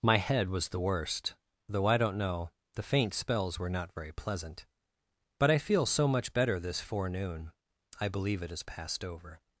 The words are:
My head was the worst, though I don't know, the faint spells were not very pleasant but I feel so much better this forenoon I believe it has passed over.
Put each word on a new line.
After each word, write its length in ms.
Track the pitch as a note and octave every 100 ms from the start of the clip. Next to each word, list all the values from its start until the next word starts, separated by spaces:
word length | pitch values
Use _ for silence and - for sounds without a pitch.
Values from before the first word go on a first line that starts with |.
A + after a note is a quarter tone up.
My 140 | A2+ A2
head 320 | - C3+ F#2+
was 200 | F#2 -
the 100 | F#2+
worst, 560 | F#2 F#2 D#2+ - - - _ _ -
though 180 | G2+
I 120 | G2+ A#2
don't 200 | A2+ G2+
know, 340 | G2 F2 E2 _ _
the 80 | -
faint 300 | - C#3+ A2
spells 460 | - - A#2 F#2 -
were 100 | F2+
not 240 | F2+ E2+
very 180 | - D#2
pleasant 540 | - - G2 D#2+ D#2 - _ _ _ _ _ _ _
but 80 | C#3+
I 80 | D#3
feel 300 | - G3+ C3+
so 200 | - D3
much 260 | B2+ -
better 260 | - B2 F#2
this 220 | F2 F2
forenoon 720 | - G2+ F#2 F#2 G2 D#2+ D#2+ _ _ _ _ -
I 100 | G#2
believe 340 | G2 G2 G2+
it 80 | F2
has 100 | F2
passed 420 | - - E2 -
over. 380 | F#2+ E2 F2 E2 _ _